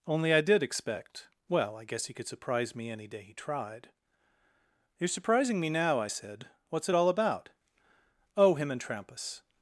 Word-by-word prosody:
Only 160 0 +3
I 155 - +8
did 205 +6 +5
expect - - -5 0.2
well, 105 - +1
I 110 - -14
guess 115 +1 -4
he - - -11
could - - -9
surprise 120 -2 -3
me 115 -1 -8
any 110 -2 -10
day 105 0 -12
he 105 +2 -22
tried." 115 -5 -7 1.1
"You're 175 - -1
surprising 230 +4 +2
me 160 -2 0
now," 160 0 +2
I 105 - -2
said. 105 0 -8 0.2
"What's 160 +1 -4
it 185 - +4
all 175 +1 +6
about?" 215 +4 +1 0.9
"Oh, 195 -4 +8
him 145 -1 -3
and 125 -2 -4
Trampas." - - -8
155 Hz, 180 wpm, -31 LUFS, 115-175 Hz, 1.1 s, I